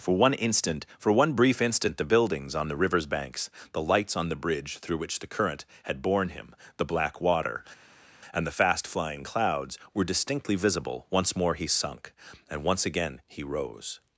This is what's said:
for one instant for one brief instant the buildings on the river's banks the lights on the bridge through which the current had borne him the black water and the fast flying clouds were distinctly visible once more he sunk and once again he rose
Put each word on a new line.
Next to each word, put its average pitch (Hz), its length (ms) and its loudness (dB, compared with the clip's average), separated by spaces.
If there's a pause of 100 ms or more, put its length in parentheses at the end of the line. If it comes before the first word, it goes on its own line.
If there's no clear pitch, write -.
for 92 160 2
one 127 160 6
instant 101 540 -2 (100)
for 110 140 2
one 139 220 6
brief 123 280 6
instant 113 360 0
the 78 140 0
buildings 80 440 2
on 78 140 -2
the 73 120 -2
river's 87 240 4
banks 71 460 -6 (200)
the 78 120 -4
lights 98 320 2
on 85 140 0
the 78 120 -4
bridge 73 380 -4
through 85 180 -4
which 78 220 -6
the - 80 -10
current 85 360 -2 (200)
had 67 180 -6
borne 95 280 2
him - 260 -14 (220)
the 80 140 -2
black 78 300 -2
water 82 420 0 (720)
and 82 140 0
the - 100 -6
fast 90 300 2
flying 76 360 -4
clouds 76 540 -2 (160)
were 98 120 0
distinctly 107 500 -2
visible 80 560 0
once 92 260 2
more 87 160 2
he 80 140 -4
sunk - 480 -4 (340)
and 76 160 -6
once 95 220 0
again 76 400 -2
he - 160 -10
rose 67 580 -6 (160)